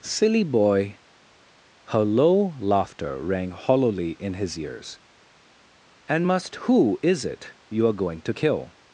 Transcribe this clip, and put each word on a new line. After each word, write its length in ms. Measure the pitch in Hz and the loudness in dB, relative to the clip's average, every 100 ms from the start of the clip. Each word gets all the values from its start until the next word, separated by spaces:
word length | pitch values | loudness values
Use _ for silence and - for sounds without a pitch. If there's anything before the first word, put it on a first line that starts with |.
"Silly 420 | - - 220 226 | -8 0 2 2
boy!" 560 | 175 120 104 98 101 - _ _ _ _ _ _ _ _ - | 2 2 4 4 0 -8 _ _ _ _ _ _ _ _ -2
Her 160 | 113 | 0
low 520 | 107 110 160 190 196 143 | 2 4 4 4 0 -4
laughter 640 | 98 98 90 - 78 67 | 0 0 0 -6 -8 -6
rang 280 | 82 92 92 | -4 -2 -4
hollowly 640 | 87 - 131 123 92 85 | -6 2 4 2 0 -6
in 220 | 80 98 | -6 -8
his 240 | 92 95 82 | -6 -6 -6
ears. 400 | 73 60 - - _ _ _ _ _ _ _ _ _ _ - | -10 -10 -16 -18 _ _ _ _ _ _ _ _ _ _ -4
"And 200 | 160 175 | 0 2
must 300 | 185 - - | 0 -4 -6
who 420 | - 247 123 95 | 2 4 4 2
is 240 | 165 175 95 | 0 0 -4
it 280 | 65 - - _ | -10 -16 -20 _
you 180 | 107 113 | 0 0
are 60 | |
going 280 | 101 90 82 | 2 -2 -4
to 120 | - | -6
kill?" 420 | 113 151 95 64 _ _ | -2 0 0 -4 _ _